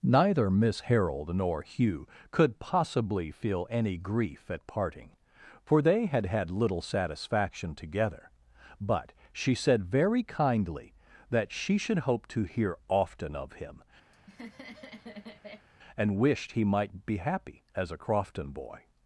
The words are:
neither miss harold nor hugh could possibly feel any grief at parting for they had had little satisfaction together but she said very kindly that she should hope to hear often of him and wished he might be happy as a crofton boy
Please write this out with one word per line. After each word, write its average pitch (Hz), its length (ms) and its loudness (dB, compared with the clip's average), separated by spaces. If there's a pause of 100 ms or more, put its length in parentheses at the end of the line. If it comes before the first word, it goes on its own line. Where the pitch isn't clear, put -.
neither 143 460 4
miss 104 320 4
harold 85 540 0
nor 87 260 0
hugh 101 460 -2 (240)
could 147 260 4
possibly 107 720 -2
feel 90 400 -2
any 113 280 0
grief 95 520 -4
at 85 160 -6
parting - 500 -6 (480)
for 151 160 4
they 196 280 4
had 127 180 0
had 92 240 -2
little 95 320 0
satisfaction 92 960 -2
together 95 560 -4 (480)
but 101 340 -2 (180)
she - 220 0
said 117 320 2
very 175 380 2
kindly 107 720 0 (340)
that 110 220 0
she - 260 0
should 202 220 0
hope 123 300 0
to 110 160 0
hear 98 420 -2
often 92 480 0
of 67 180 -8
him - 300 -14 (2250)
and 104 200 2
wished 135 340 2
he 113 120 0
might 101 440 0
be 107 100 -2
happy 151 460 -6 (100)
as 90 180 -4
a 78 60 -8
crofton 98 540 -2
boy 67 340 -12 (200)